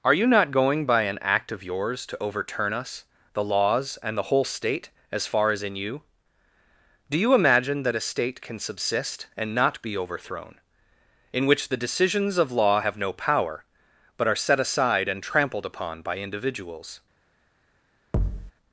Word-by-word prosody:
are - - +7
you 220 - +2
not 215 - +6
going 140 +3 +3
by 120 -4 +4
an 100 -1 -3
act 100 +3 +1
of 105 -4 -8
yours 95 +7 -4
to - - -8
overturn 105 0 -3
us 120 +2 -7 0.3
the 105 - -1
laws, 105 +6 +1
and 110 -1 -4
the 100 - -2
whole 135 0 +4
state, - - -3 0.2
as - - -2
far 110 0 +2
as 105 -1 -3
in 100 -1 -5
you? 105 +9 -6 1.1
Do 145 - 0
you 230 +9 +4
imagine 140 - +5
that 120 -3 0
a 115 - -1
state 125 +4 -3
can 115 -2 -10
subsist - - -3
and 110 0 -4
not 125 - +2
be 110 -3 -5
overthrown, 90 -1 -8 0.8
in 130 +1 0
which 145 0 +4
the 130 - -1
decisions 190 - +1
of 165 -7 +3
law 105 -3 +4
have 105 0 -2
no 100 -2 -3
power, - - -1 0.5
but - - 0
are - - +4
set - - +3
aside - - +2
and - - -3
trampled - - +1
upon 80 0 -8
by - - -4
individuals?' 100 -1 -7
115 Hz, 170 wpm, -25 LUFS, 100-135 Hz, 1.1 s, are